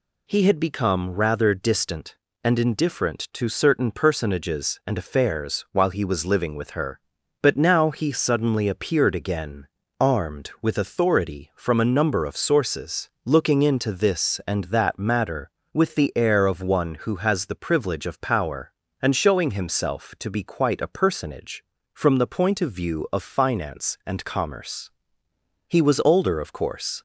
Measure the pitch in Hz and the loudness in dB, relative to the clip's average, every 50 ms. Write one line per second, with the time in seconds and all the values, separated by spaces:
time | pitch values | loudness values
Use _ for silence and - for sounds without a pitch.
0 | _ _ _ _ _ _ - 208 190 190 190 151 165 160 - - 127 104 95 92 | _ _ _ _ _ _ 2 4 4 4 4 2 0 -4 -2 0 2 2 2 2
1 | 90 92 87 95 107 110 113 107 117 107 101 92 - 117 107 - - - 87 78 | 0 -4 0 0 2 2 2 2 2 2 2 2 0 0 0 0 0 -2 -6 -10
2 | - - - _ _ _ _ _ - 117 120 117 120 120 110 - 156 175 - - | -10 -14 -20 _ _ _ _ _ -2 0 0 2 2 0 0 0 -2 -4 -2 -2
3 | 98 82 78 - - - - - 123 110 - - - 147 135 - 131 117 - - | -4 -4 -2 -6 -12 -14 -6 -6 -4 -2 0 4 4 4 4 4 -2 -4 -2 2
4 | - 156 147 - 123 107 95 87 - 90 80 73 69 - - - _ 95 104 92 | 2 2 2 2 -2 -2 -2 -2 -2 -4 -4 -4 -4 -6 -6 -6 _ -6 -6 -6
5 | - - - 131 127 104 82 76 73 71 - - - _ - 95 95 95 90 101 | -6 -2 0 0 0 2 0 -4 -4 -6 -6 -8 -8 _ 0 2 2 2 0 -2
6 | 104 90 92 82 80 92 101 95 85 78 76 73 71 - - 87 73 67 67 _ | -2 0 0 -2 0 0 0 0 0 -4 -6 -8 -10 -10 -8 -6 -6 -6 -8 _
7 | _ _ _ _ _ _ _ _ - 143 - - 151 175 180 165 156 156 143 - | _ _ _ _ _ _ _ _ 0 2 2 4 2 2 4 4 2 0 0 -2
8 | 156 147 131 - - - 120 110 113 117 110 107 104 101 92 _ - - 165 151 | -4 -4 -2 -2 0 0 0 2 2 0 0 2 0 0 -2 _ -6 -2 2 2
9 | 139 104 85 87 71 - 87 80 80 73 71 71 69 _ _ _ _ _ _ _ | 2 2 2 0 -2 -4 -4 -4 -4 -8 -12 -16 -18 _ _ _ _ _ _ _
10 | 131 139 131 107 85 78 73 73 76 - - _ - 113 104 - 98 - - - | 2 2 4 2 0 -4 -6 -10 -12 -14 -14 _ -2 -2 0 0 -4 -4 0 0
11 | 175 185 170 113 85 76 73 71 76 _ _ - - - 120 117 113 120 123 143 | 2 4 4 2 2 0 -8 -12 -14 _ _ -8 -2 0 2 4 4 2 4 2
12 | 156 156 113 90 78 71 - - - - 143 147 127 - - - 67 - - - | 2 2 2 0 -2 -2 -2 -2 2 4 4 2 2 0 -4 -6 -6 -8 -10 -10
13 | - _ _ _ _ 120 143 165 - - 143 139 147 147 139 123 - 113 95 87 | -10 _ _ _ _ 2 2 4 4 4 2 4 4 4 2 0 -2 -4 -2 2
14 | 104 101 87 - - - - - - - 101 101 92 85 104 113 104 92 - - | 2 2 2 0 -2 -4 -4 -6 -4 -4 -2 -2 -2 0 0 2 2 0 0 -2
15 | 98 110 120 120 113 - 82 73 73 _ _ _ _ _ _ 151 160 - - - | -2 0 0 0 0 -2 -4 -8 -8 _ _ _ _ _ _ 0 0 2 2 0
16 | 143 - - 120 117 113 107 101 98 95 90 82 92 92 95 90 85 82 80 78 | 0 2 2 2 2 4 4 4 4 2 0 -2 0 0 0 0 0 -2 -6 -6
17 | - 113 104 85 95 110 104 92 - - - _ - - 170 151 107 92 82 76 | -6 -6 -6 -2 0 0 0 0 -2 -6 -8 _ -2 -2 -2 0 0 -2 -4 -4
18 | - 87 - _ - - 123 110 92 80 71 67 64 _ _ _ _ _ _ _ | -4 -8 -8 _ -4 -2 0 0 0 -2 -4 -8 -10 _ _ _ _ _ _ _
19 | - 135 135 - - 202 196 185 175 139 98 101 92 85 - - 92 76 71 71 | 0 0 0 4 4 4 4 4 0 0 -2 -4 -4 -2 -2 -2 -2 -2 -4 -6
20 | - - - _ - 110 98 107 92 - - - 135 120 98 - - - _ - | -10 -18 -16 _ -10 -6 -6 -6 -8 -8 -4 -2 0 0 0 -2 -4 -8 _ 0
21 | 190 190 - - - 78 71 - - - - - _ _ _ _ _ _ _ - | 0 0 0 -2 -8 -8 -10 -12 -14 -14 -16 -16 _ _ _ _ _ _ _ 0
22 | - 147 135 127 123 - - - 180 190 202 - 185 135 92 90 87 85 80 78 | 2 4 4 4 2 0 0 0 2 2 2 0 -2 -4 -2 -4 -2 -2 -2 -2
23 | 76 - - 85 - - - - 131 135 123 95 78 73 67 - - - - _ | -4 -2 -4 -4 -4 -2 0 0 2 2 2 -2 -4 -6 -8 -6 -6 -6 -6 _
24 | _ - 92 90 - - - 101 85 76 67 53 - - - - - - _ _ | _ -6 -6 -6 -6 -6 -4 -4 -4 -4 -6 -12 -10 -10 -10 -10 -10 -14 _ _
25 | _ _ _ _ _ _ _ _ _ _ _ _ _ _ - 170 151 143 143 - | _ _ _ _ _ _ _ _ _ _ _ _ _ _ 2 4 4 4 4 4
26 | - 147 170 190 156 98 85 78 73 - - - - 67 - - - - - - | 4 4 4 4 2 0 -2 -2 -4 -8 -4 -4 -4 -4 -4 -6 -8 -8 -6 -6